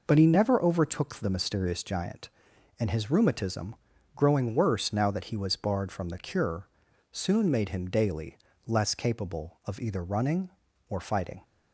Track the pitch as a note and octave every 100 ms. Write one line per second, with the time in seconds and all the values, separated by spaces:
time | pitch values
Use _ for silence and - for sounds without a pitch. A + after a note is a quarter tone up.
0 | - D3 D#3+ F3 A3 B3+ F3 E3+ D3+ -
1 | C#3+ - G#2+ F#2 - G2+ F#2 F2 - F#2
2 | F2 - - _ _ _ _ _ A2 A2
3 | G#2 E3 G#3+ - F#2+ - F#2+ - _ _
4 | _ - C#3+ D3 A#2+ A#2 F#3 A2 - G#2
5 | G#2 G2 - A2 F#2+ - G#2 G2 G2 -
6 | F2+ E2+ - F#3+ A2+ E2 - _ _ _
7 | _ - - G#3+ G3+ B2 G2+ F#2+ F2+ G#2+
8 | G#2+ D#2+ E2 - _ _ - A2 G#2 -
9 | A#2+ A2+ F#2+ E2 D#2 _ - G2 A2+ F#2+
10 | F2 G2+ C3 E3+ F#3 _ _ _ _ F3+
11 | - G3 - - _ _ _